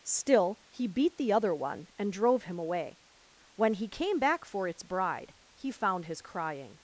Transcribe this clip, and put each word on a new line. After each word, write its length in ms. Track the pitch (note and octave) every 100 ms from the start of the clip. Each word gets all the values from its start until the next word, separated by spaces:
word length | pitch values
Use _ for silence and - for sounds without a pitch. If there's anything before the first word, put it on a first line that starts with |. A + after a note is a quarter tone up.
Still 560 | - - - B3 F3+ G#3+ _
he 180 | - B3
beat 300 | F3 D#4 -
the 140 | B3
other 220 | G#3 G#3+
one 340 | D3+ C3+ - E3 -
and 140 | G#3
drove 320 | F#3+ A#3 B3+
him 140 | - F3
away. 420 | E3 F3 D3 - - - - - - -
When 180 | A3
he 140 | G3+ G#3+
came 300 | - F4+ F4+
back 260 | C4+ E4 -
for 220 | G3 F#3
its 160 | E3
bride 500 | - F#3 F#3 C#3 - - -
he 160 | - C4+
found 360 | - G#3 F#3 E3
his 160 | D#3+
crying. 560 | - F#3 D#3+ C#3+ B2 C3